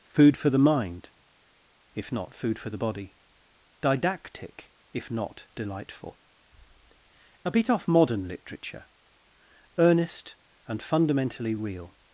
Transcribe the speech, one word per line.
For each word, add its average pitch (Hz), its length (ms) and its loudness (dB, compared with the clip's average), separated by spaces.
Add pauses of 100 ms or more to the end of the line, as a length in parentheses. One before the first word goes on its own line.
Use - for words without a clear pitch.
Food 147 360 6
for - 120 0
the 131 100 2
mind 120 500 2 (840)
if - 180 -8
not 101 220 -6
food 113 260 -4
for - 100 -10
the 104 80 -8
body 104 400 -6 (640)
didactic - 880 -4 (220)
if - 200 -8
not - 440 -6
delightful - 640 -10 (1300)
a 175 40 -2
bit 226 200 0
off 208 160 0
modern 139 400 4
literature, - 600 -14 (920)
earnest 170 560 2 (320)
and 110 160 -6
fundamentally 135 720 0
real. 98 400 -6 (200)